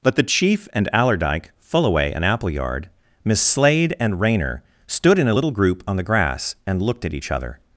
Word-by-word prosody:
But 130 - +3
the - - +4
chief 205 +3 +2
and 105 -3 0
Allerdyke, 85 - +1
Fullaway 70 0 +1
and 80 +2 -3
Appleyard, 80 - -2 0.3
Miss 110 -1 +1
Slade 155 +5 +4
and 105 -6 -1
Rayner 95 - -1 0.2
stood 185 +3 +4
in 155 - +3
a 110 - +2
little 150 +8 +1
group 95 -6 0
on 100 -1 -2
the 95 - -3
grass 90 - -1
and 95 -1 -2
looked 120 0 -3
at 85 - -5
each 70 - -8
other. 65 -3 -6
100 Hz, 195 wpm, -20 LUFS, 80-120 Hz, 0.3 s, the